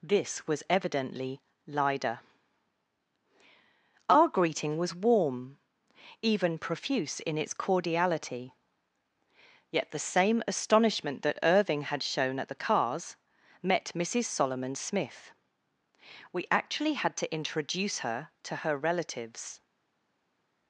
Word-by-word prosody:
This 200 +5 0
was 155 -2 -1
evidently 135 -7 -1 0.3
Lida. 140 -2 0 1.9
Our 320 +3 +10
greeting 160 - 0
was 175 -1 -2
warm, 150 - +2 0.6
even 190 -7 +2
profuse 165 - -3
in 160 -2 -4
its 155 - -2
cordiality; 165 -8 0 1.2
yet - - -1
the - - -4
same 210 +6 +3
astonishment 210 - +3
that 150 -1 0
Irving 165 -4 +5
had 145 -1 -3
shown 130 -1 0
at - - -5
the - - -10
cars, - - 0 0.5
met - - +1
Missus 175 +8 0
Solomon 130 -7 -1
Smith. 190 +8 -5 1.0
We - - -4
actually 305 0 +2
had 170 - -1
to - - -3
introduce 160 +6 -2
her 120 +6 -5
to - - -6
her 155 -2 +1
relatives. 145 -7 -4
160 Hz, 105 wpm, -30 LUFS, 140-190 Hz, 1.9 s, Our